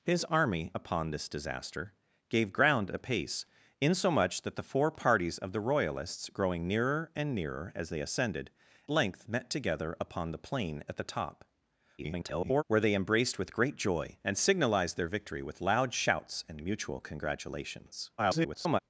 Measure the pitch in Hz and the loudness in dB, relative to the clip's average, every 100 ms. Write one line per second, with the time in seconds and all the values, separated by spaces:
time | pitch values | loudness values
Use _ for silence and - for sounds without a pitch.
0 | - 170 - 160 147 85 87 - - 87 | 2 0 4 4 4 2 -2 -6 -2 0
1 | 80 73 - 76 73 64 - - 92 _ | 0 -2 -4 -6 -4 -6 -6 -8 -10 _
2 | _ _ _ 117 104 101 147 131 95 85 | _ _ _ 2 2 4 4 4 0 -4
3 | - 110 65 - - _ _ _ 143 185 | -2 -2 -2 -6 -10 _ _ _ 2 4
4 | 190 135 90 - 104 - - 135 151 151 | 4 4 4 2 -6 -6 -2 2 2 2
5 | 135 110 85 - 98 107 107 147 90 69 | 4 4 4 -2 -4 -2 0 2 2 -2
6 | 82 - - - 95 87 85 110 123 147 | -6 -8 -10 0 0 0 0 2 2 -2
7 | 165 - 147 113 76 65 90 - 82 82 | -4 -4 -2 -2 -2 -4 -6 -6 -4 -4
8 | 71 - 120 76 67 _ _ - - 156 | -2 -2 -2 -2 -8 _ _ -20 -2 0
9 | 107 - - 113 - 156 110 76 80 85 | 0 -4 -4 -4 -4 -4 -2 0 -2 -6
10 | - 92 82 80 - 135 90 73 - - | -8 -6 -6 -6 -6 -4 -4 -6 -8 -8
11 | - - 82 - - _ _ _ _ - | -6 -6 -6 -8 -20 _ _ _ _ -10
12 | 73 87 - - 92 135 - 110 107 101 | -6 -4 -4 -4 2 0 4 4 4 2
13 | 92 110 123 - 90 - 131 - 107 82 | 4 2 2 -2 -4 0 0 2 0 0
14 | 65 - 101 98 - 190 131 101 87 - | -2 -4 -2 2 2 4 4 4 2 0
15 | 85 104 - 71 69 - 90 113 131 - | -2 -2 -4 -6 -6 -2 2 2 2 0
16 | - 85 - - - 78 82 110 - 67 | 2 2 0 -12 -10 -8 -4 -4 -4 -6
17 | - 76 76 71 - 73 69 - - - | -8 -6 -4 -4 -6 -8 -8 -12 -14 -14
18 | - - 101 156 165 73 175 113 | -12 0 0 2 -2 -2 0 0